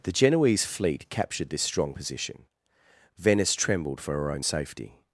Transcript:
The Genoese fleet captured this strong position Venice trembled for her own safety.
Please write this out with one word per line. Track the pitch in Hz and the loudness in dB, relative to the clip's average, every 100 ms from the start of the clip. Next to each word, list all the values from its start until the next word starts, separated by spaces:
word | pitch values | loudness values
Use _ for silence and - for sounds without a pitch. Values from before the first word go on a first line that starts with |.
The | - | -4
Genoese | 90 131 165 139 104 | 4 6 6 4 4
fleet | - - 92 69 - | 0 -2 -2 -2 -6
captured | - - - 73 | -4 -4 -4 -6
this | 73 | -4
strong | - - 73 | -2 -2 -2
position | - 73 65 - - _ _ _ _ _ _ _ - | -4 -10 -8 -10 -12 _ _ _ _ _ _ _ 0
Venice | 95 101 92 | 4 4 2
trembled | - - 95 73 69 | 0 0 0 -2 -6
for | - | -4
her | 73 73 | -2 -2
own | 71 | -4
safety. | - 78 69 - 52 - _ | -4 -4 -6 -10 -14 -16 _